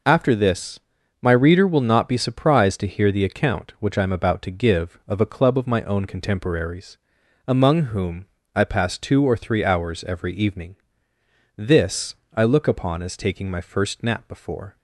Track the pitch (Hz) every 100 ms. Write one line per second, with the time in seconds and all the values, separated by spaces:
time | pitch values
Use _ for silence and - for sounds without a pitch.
0 | 139 165 - 110 101 87 - - _ _
1 | _ _ 123 123 143 175 196 156 120 113
2 | - 123 - - 165 135 98 - 101 -
3 | 104 98 98 - 147 92 - _ 104 104
4 | 95 90 92 - - 95 123 87 85 _
5 | - 101 110 - 131 131 127 117 - 101
6 | 95 92 101 95 92 85 82 87 - -
7 | _ _ _ _ - 127 135 165 135 104
8 | 90 85 95 _ _ 101 104 107 90 -
9 | - 139 139 113 - 110 92 90 85 85
10 | - 90 92 87 104 92 85 95 _ _
11 | _ _ _ _ _ - 107 151 90 -
12 | - - _ - 113 147 - - 90 82
13 | 90 - 101 90 98 90 - 98 98 -
14 | 117 113 _ 101 - 82 98 _